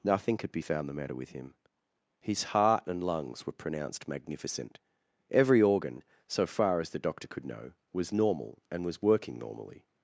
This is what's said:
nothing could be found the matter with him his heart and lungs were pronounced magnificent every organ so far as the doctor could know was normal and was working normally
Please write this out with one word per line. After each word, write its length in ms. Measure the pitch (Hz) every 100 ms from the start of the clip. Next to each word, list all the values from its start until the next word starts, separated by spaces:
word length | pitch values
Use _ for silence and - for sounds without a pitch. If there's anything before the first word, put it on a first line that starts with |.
nothing 340 | 98 101 - 113
could 140 | -
be 100 | 85
found 280 | - 78 71
the 60 |
matter 220 | 71 69
with 140 | 65 64
him 240 | 65 65 _ _ _ _ _ _ _
his 220 | - 101
heart 400 | - 107 107 113
and 180 | - 90
lungs 420 | 90 82 67 60
were 60 | -
pronounced 560 | - 78 78 73 - -
magnificent 720 | 71 - 76 - - 58 - _ _ _ _ _
every 300 | 123 135 123
organ 420 | 101 101 73 62 _ _ _
so 180 | -
far 340 | 90 - 101 87
as 100 | 82
the 100 | 80
doctor 280 | 80 - -
could 180 | -
know 280 | 67 57 58 _ _
was 200 | 90 90
normal 500 | 104 107 80 55 - _
and 140 | 87
was 160 | 87 80
working 360 | 104 107 - 60
normally 480 | 58 - 104 78 _ _